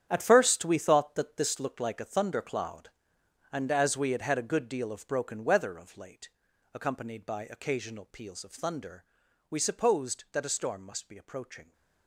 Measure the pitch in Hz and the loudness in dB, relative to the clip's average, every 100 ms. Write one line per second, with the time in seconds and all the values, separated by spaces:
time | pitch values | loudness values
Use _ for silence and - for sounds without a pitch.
0 | _ 175 - 240 247 - 165 160 - 151 | _ -4 8 8 8 2 2 2 6 6
1 | - - 143 - 143 - 135 - 117 107 | 4 -6 -4 -2 -2 0 -6 -2 -4 -4
2 | 113 190 202 131 - 110 85 82 - _ | -2 0 0 -2 -2 -4 -4 -8 -20 _
3 | _ _ _ _ _ 139 131 143 143 135 | _ _ _ _ _ -6 0 2 2 2
4 | 139 120 113 139 117 156 120 127 113 107 | 0 0 0 -2 0 -2 -2 -6 -6 -8
5 | - 135 120 110 117 196 120 85 92 - | -4 -4 -2 -4 2 2 2 -10 -16 -18
6 | 92 - - _ _ _ _ - 143 131 | -18 -18 -20 _ _ _ _ -4 -4 -4
7 | 117 113 98 107 113 113 - 131 110 110 | -10 -10 -8 -8 -8 -8 -4 -4 -4 -12
8 | 92 - 104 90 98 - 165 160 95 90 | -16 -14 -12 -12 -16 -6 -4 -4 -10 -16
9 | _ _ _ _ _ 156 180 - 233 180 | _ _ _ _ _ -2 -2 2 4 4
10 | 127 - - 147 135 - 143 98 95 101 | 0 -8 -4 -4 -2 -2 -2 -6 -10 -12
11 | - 98 - 135 120 - 82 _ _ _ | -12 -20 -12 -10 -10 -16 -20 _ _ _